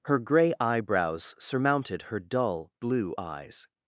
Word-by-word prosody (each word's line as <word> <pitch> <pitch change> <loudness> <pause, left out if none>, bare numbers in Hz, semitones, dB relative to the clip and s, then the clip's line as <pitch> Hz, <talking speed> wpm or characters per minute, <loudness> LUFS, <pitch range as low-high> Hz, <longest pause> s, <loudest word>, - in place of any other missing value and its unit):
Her 140 -2 +3
gray 165 +8 +5
eyebrows 115 -9 0
surmounted 140 0 0
her 105 -2 -5
dull 95 -3 -2
blue 120 -5 -1
eyes. 75 -4 -10
120 Hz, 125 wpm, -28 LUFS, 90-135 Hz, -, gray